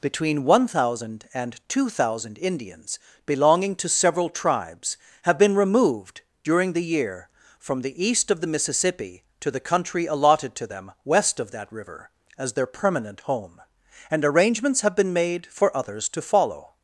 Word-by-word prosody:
Between 150 -1 -2
one 230 - +6
thousand 120 - -3
and 125 -2 -7
two 270 0 0
thousand 115 - -3
Indians, 115 - -6 0.3
belonging 160 +7 +4
to 175 - -4
several 175 0 +3
tribes, - - -2 0.3
have 175 0 +3
been 205 -1 +5
removed 195 - +2 0.2
during 180 +3 +2
the 170 0 -1
year 145 - -3 0.3
from 130 -2 -5
the 135 +8 -4
east 230 -1 +3
of 205 - +1
the 180 - -4
Mississippi 150 - -1 0.2
to 145 - -2
the 135 -1 -6
country 175 +1 -1
allotted 150 -2 +3
to 115 - -8
them 95 0 -13
west - - +3
of - - -7
that - - -11
river - - -15 0.3
as 130 -2 -5
their 125 - -1
permanent 130 - -3
home, 105 -11 -6 0.5
and 155 -1 0
arrangements 225 - +3
have 210 0 0
been 190 -3 +2
made 175 0 -1
for 200 -6 +1
others 110 -5 -4
to - - -7
follow. - - 0
155 Hz, 165 wpm, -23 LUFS, 125-185 Hz, 0.5 s, one